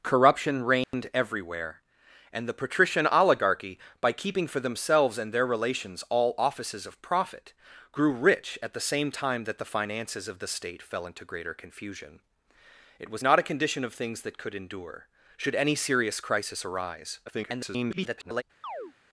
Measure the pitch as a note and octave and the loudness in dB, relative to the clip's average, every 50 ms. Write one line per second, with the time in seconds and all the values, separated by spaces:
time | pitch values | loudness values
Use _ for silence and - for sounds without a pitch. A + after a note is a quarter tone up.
0 | - - C#3 B2+ B2+ C#3 C#3 - - D#3 C#3 C3 A#2+ A#2+ B2+ B2+ C3 _ - B2+ | 2 4 6 8 8 8 8 6 -2 -2 -2 0 2 4 4 4 2 _ -2 -4
1 | A2+ - - B2+ B2 G#2 A2+ G#2 F2+ E2+ E2+ E2+ E2 D#2+ D#2+ - _ _ _ _ | -4 -2 0 0 0 0 -4 -6 -6 -6 -6 -6 -6 -6 -8 -12 _ _ _ _
2 | _ _ - - - - - A2+ A#2+ A#2 A2 - C3+ B2+ - - F#3 - - F3 | _ _ -20 -20 -20 -10 -8 -6 -6 -6 -4 -6 -6 -4 4 4 4 4 6 2
3 | D3+ - - D#3+ F#3+ F3+ C3+ - - G2 F#2 - - F#2+ F#2 _ - - - _ | 4 6 6 6 8 6 6 6 6 2 2 2 -2 -12 -12 _ -20 -20 -6 _
4 | - A#2+ A#2+ - - G3 F#3+ G3 F3 C#3+ - C#3+ A#2+ B2+ A#2+ - - - D#3 D#3 | 0 0 0 2 -4 0 0 0 -2 0 -2 -2 -2 -2 -2 -2 2 4 6 6
5 | C#3+ B2 G#2 A#2+ A2+ A2 G#2+ A#2+ B2+ B2+ A#2+ A2 A2+ B2 B2+ - - G2 F#2 E2+ | 6 4 2 -2 -6 0 2 2 2 2 2 2 2 0 0 -2 -6 -8 -10 -12
6 | - _ A#2 A#2+ A#2+ B2 - - A#2 C#3+ - - A#2+ - - G#2 F2+ G2+ - _ | -4 _ 2 4 4 2 2 2 0 0 0 -2 -8 -8 -8 -8 -10 -12 -14 _
7 | - - F3+ F3+ F#3+ - - - _ - _ _ _ - - - - _ - C#3+ | -4 -2 0 0 0 -2 -8 -18 _ -20 _ _ _ -20 -20 -20 -20 _ 0 2
8 | D3 D3+ C3 A#2 C3 F#3+ F#3 - - - - - - A2+ - A#2 - - D3 C#3+ | 2 2 2 4 4 4 4 4 -2 -12 -10 -8 -10 -8 -6 -4 -2 0 0 0
9 | D3 C#3+ A#2+ - C#3+ C3+ B2+ A#2 A2 A2 G#2 - A2+ - - G#2+ G#2 G#2 G#2 A2+ | 0 -2 -2 -2 -2 -2 -2 -2 -2 -6 -6 -6 -8 -4 -2 -2 0 0 -4 -6
10 | A2+ - - A2 F#2 G#2+ F#2+ F#2+ G#2 F#2+ - - - F2 F2 F2 - - - F#2 | -6 -6 -8 -8 -8 -8 -8 -8 -6 -6 -6 -6 -6 -8 -10 -10 -10 -6 -6 -6
11 | F2 F2 E2 - - - - E2+ E2 E2+ D#2+ - - F2 - - G#2+ G2+ F#2+ - | -6 -6 -12 -14 -12 -10 -8 -8 -6 -8 -8 -10 -14 -18 -14 -12 -10 -10 -10 -10
12 | - D2 D#2+ F2+ _ _ _ _ _ _ _ _ - - - - - - _ _ | -14 -16 -18 -20 _ _ _ _ _ _ _ _ -20 -20 -20 -20 -20 -20 _ _
13 | - - A2 G#2+ B2+ C3+ D3+ E3+ E3+ - D#3+ C3+ D3+ D3 - C#3+ C3 A2+ - - | -12 -10 -8 0 6 6 6 6 4 0 -2 0 0 -2 0 -2 -4 -6 -6 -6
14 | B2 A#2 A2+ - - A2+ - - - A2+ G2+ G2 F#2+ F2+ G#2 F#2+ F2 D#2+ - - | -6 -6 -6 -8 -10 -10 -10 -8 -10 -8 -8 -8 -10 -10 -12 -12 -10 -12 -14 -16
15 | - _ _ _ _ _ - - - C#3+ A2+ - C#3+ D3 D3+ C#3 - - C3+ B2 | -18 _ _ _ _ _ -14 -4 -4 -2 0 2 2 2 2 0 0 2 2 2
16 | A#2 G#2+ - - - - A#2 G#2 G2+ - F#2+ - - F#2+ F2+ F#2 F2+ F2 E2 D#2 | 2 0 -2 -4 -2 0 0 0 0 -4 -8 -8 -8 -6 -4 -4 -6 -6 -8 -10
17 | D#2 - - - _ - - A2+ G#2+ - A#2+ B2+ A#2+ - G2 B2 B2 A#2+ G#2+ - | -12 -14 -14 -14 _ -6 -6 -6 -4 -4 -6 -8 -6 -4 -4 -2 -2 -2 -2 -4
18 | F#3 - A2+ - - - A2+ A#2+ - _ _ _ - C6+ G#5+ D5+ A4+ E4+ C4+ _ | -4 -6 -6 -8 -8 -6 -6 -6 -6 _ _ _ -12 -10 -10 -10 -12 -14 _ _
19 | _ _ | _ _